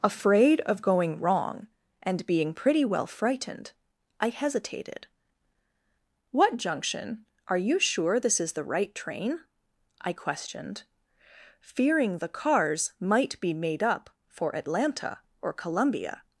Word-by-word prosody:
Afraid 215 +8 +6
of 210 -1 -1
going 180 -5 +2
wrong 190 +6 0 0.3
and 185 0 -3
being 160 -3 +1
pretty 285 - +3
well 205 -9 0
frightened, 250 +3 -4 0.5
I 215 - +2
hesitated. 290 - -5 1.2
"What 380 - +5
Junction? 220 -3 -4 0.2
Are 185 - +1
you 230 - +2
sure 245 - +3
this 240 -3 +4
is 165 -1 -2
the 155 - -5
right 200 +6 -2
train?" 275 - -5 0.6
I - - -3
questioned, - - -7 0.8
fearing 260 - +1
the 170 0 -5
cars 165 - +1
might 215 +8 +2
be 175 -3 -1
made 160 +2 -3
up 235 - 0 0.2
for - - -4
Atlanta 295 -2 -2 0.2
or - - -4
Columbia. 260 - -2
210 Hz, 125 wpm, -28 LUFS, 175-265 Hz, 1.2 s, Afraid